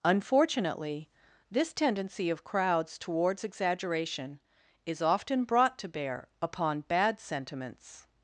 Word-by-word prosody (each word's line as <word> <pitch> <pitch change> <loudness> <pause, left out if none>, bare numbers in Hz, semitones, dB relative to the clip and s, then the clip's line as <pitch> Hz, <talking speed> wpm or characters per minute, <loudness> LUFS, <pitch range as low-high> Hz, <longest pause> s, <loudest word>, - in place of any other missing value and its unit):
Unfortunately, 180 - +2 0.4
this 310 +6 +1
tendency 195 - 0
of 165 -2 -3
crowds 175 -5 +1
towards 180 +4 0
exaggeration 170 -8 -2 0.5
is 165 -1 -5
often 200 - +2
brought 250 +2 +4
to 195 - -8
bear 140 -7 -6
upon 160 -3 -2
bad 210 +6 +3
sentiments. 135 - -9
175 Hz, 110 wpm, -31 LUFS, 155-215 Hz, 0.5 s, brought